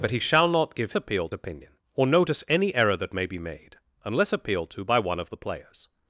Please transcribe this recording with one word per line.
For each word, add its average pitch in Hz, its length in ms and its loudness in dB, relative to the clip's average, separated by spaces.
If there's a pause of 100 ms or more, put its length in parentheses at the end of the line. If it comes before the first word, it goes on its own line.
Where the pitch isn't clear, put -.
But 113 100 -2
he 120 80 -2
shall 160 280 4
not 165 280 0
give 110 200 -4
appealed 90 380 -2
opinion, - 400 -12 (220)
or 131 120 4
notice 160 420 2
any 190 260 0
error 110 220 4
that 90 180 -6
may 92 120 -2
be 90 120 -8
made, 82 380 -12 (280)
unless 135 280 0
appealed 92 380 -2
to 98 140 -10
by 117 140 2
one 90 220 0
of 87 100 -8
the - 60 -12
players. - 520 -10 (220)